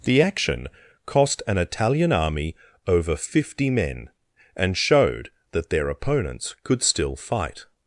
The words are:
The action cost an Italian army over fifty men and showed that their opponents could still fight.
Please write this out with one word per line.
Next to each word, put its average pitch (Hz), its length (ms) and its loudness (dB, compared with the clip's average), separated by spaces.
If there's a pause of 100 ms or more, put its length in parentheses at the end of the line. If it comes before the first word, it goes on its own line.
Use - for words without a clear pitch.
The 131 180 4
action 73 500 0 (380)
cost - 400 2
an 101 120 0
Italian 139 540 0
army 78 420 0 (320)
over 85 300 2
fifty - 540 -2
men 76 400 -2 (460)
and 92 200 0
showed 76 540 2 (220)
that 82 180 -4
their 76 180 0
opponents 71 680 -4 (100)
could 127 180 2
still 69 340 0
fight. - 500 -6 (200)